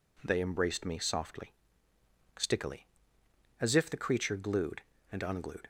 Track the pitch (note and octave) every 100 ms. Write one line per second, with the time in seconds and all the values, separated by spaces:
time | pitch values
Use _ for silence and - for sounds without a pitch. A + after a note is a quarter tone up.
0 | _ - - F2+ F2+ F2+ F2 - F#2 E2
1 | - F2+ D#2+ - - _ _ _ _ _
2 | _ _ _ - - A2 C#2+ C2+ - _
3 | _ _ _ _ _ _ A#2+ D3 - D3
4 | - B2 - G2+ G2+ G2+ D#2 - - _
5 | _ G2 F2+ F#2+ D#2 -